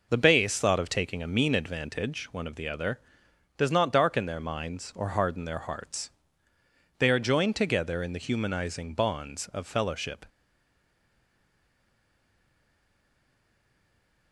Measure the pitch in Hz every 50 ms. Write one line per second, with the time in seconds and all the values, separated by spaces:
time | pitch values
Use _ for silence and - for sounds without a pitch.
0 | _ _ 120 120 120 160 165 127 101 104 - - - 104 95 87 85 - - 101
1 | 90 - - 87 82 82 92 113 143 151 135 92 78 87 90 80 76 76 - -
2 | 98 127 156 - - - - 90 82 80 76 80 80 76 76 78 82 98 127 -
3 | _ _ _ _ _ _ _ _ _ _ _ - 143 127 156 175 170 135 117 139
4 | 147 170 - 131 98 87 82 80 80 80 80 78 78 82 87 92 - - - -
5 | 104 104 90 104 98 90 82 87 85 82 80 80 - - 76 - - _ - -
6 | - - _ _ _ _ _ _ _ _ _ _ _ _ _ _ _ _ _ _
7 | 135 127 127 127 113 120 135 151 180 214 214 - 214 165 - 92 82 80 85 87
8 | 87 87 87 87 - - 120 113 110 98 95 90 90 85 80 - 85 82 80 82
9 | 113 110 87 73 73 71 71 - - - - 98 90 - - 117 110 92 80 -
10 | - - 71 _ - - _ _ _ _ _ _ _ _ _ _ _ _ _ _
11 | _ _ _ _ _ _ _ _ _ _ _ _ _ _ _ _ _ _ _ _
12 | _ _ _ _ _ _ _ _ _ _ _ _ _ _ _ _ _ _ _ _
13 | _ _ _ _ _ _ _ _ _ _ _ _ _ _ _ _ _ _ _ _
14 | _ _ _ _ _ _